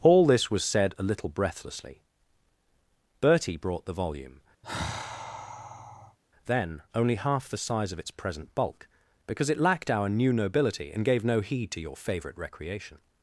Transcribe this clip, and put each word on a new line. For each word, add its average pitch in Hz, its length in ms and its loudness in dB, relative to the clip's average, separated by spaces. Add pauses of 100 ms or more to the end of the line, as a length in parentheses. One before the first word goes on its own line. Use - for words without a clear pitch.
All 175 240 10
this 131 240 6
was 98 140 0
said 98 340 2
a - 60 -6
little 98 260 -2
breathlessly. - 720 -6 (1200)
Bertie 143 360 4
brought 87 280 -4
the 92 80 -8
volume, 73 480 -6 (2000)
then 90 360 -2 (100)
only 120 220 2
half 139 340 -2
the - 80 -6
size 107 360 -2
of 80 80 -8
its - 100 -12
present 78 440 -8
bulk, - 340 -4 (380)
because 135 220 -2
it 151 120 0
lacked 170 280 2
our 104 200 2
new 123 240 4
nobility 104 600 0
and 104 120 -4
gave 123 180 2
no 117 180 2
heed 117 320 -6
to 85 80 -8
your 73 140 -8
favourite 80 420 -6
recreation. 85 600 -10 (240)